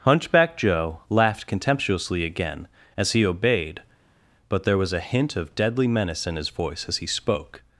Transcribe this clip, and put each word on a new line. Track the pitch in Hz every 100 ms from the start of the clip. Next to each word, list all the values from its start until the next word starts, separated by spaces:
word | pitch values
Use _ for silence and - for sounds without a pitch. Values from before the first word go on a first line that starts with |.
Hunchback | - 139 - 170 165 -
Joe | 107 82 80 80 _
laughed | 107 110 107
contemptuously | - 95 135 139 - 90 - 90
again, | 82 90 82 76 80 _ _ -
as | 101
he | 117
obeyed; | 101 87 117 110 78 - _ _ _ _ _ _ _
but | 98
there | 104 98
was | 92
a | 87
hint | - 123 147
of | 95 78
deadly | - 107 120 127
menace | 113 92 82
in | 90
his | 80 76
voice | - 80 - -
as | -
he |
spoke. | 82 - - 104 - - _